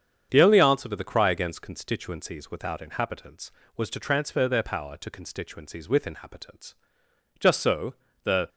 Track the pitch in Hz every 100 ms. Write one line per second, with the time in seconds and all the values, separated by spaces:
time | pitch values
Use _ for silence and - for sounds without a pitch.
0 | _ _ _ 131 185 208 143 139 113 98
1 | 92 117 101 90 87 - - 78 - 113
2 | - 82 - 80 - 87 92 80 78 -
3 | - - 73 76 - _ _ - 110 131
4 | - 143 147 147 131 123 - 85 73 73
5 | - - 87 - 85 - 76 85 80 139
6 | - 80 - - - - - _ _ _
7 | _ _ _ _ 190 - 123 80 101 -
8 | _ _ 107 92 87